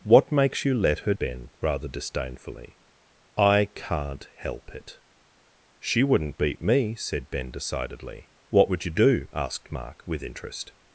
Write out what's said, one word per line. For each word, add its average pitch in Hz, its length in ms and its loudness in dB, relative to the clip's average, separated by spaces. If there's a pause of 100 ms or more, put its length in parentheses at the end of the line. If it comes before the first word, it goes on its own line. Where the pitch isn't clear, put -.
"What 113 280 8
makes 139 340 2
you 135 80 2
let 82 260 2
her 104 180 -2
Ben, 62 320 -6 (100)
rather 71 280 -2
disdainfully. 64 880 -10 (580)
"I 101 380 4
can't 71 540 -6 (100)
help - 380 -8
it." - 240 -16 (800)
"She - 240 0
wouldn't 90 340 2
beat 76 240 -2
me," 110 340 0
said 71 360 -8
Ben, 65 180 -6
decidedly. 64 800 -10 (220)
"What 98 180 6
would 92 160 -2
you 85 60 -2
do?" 98 420 2
asked 69 380 -6
Mark, 64 340 -10
with 80 160 -4
interest. - 520 -12 (220)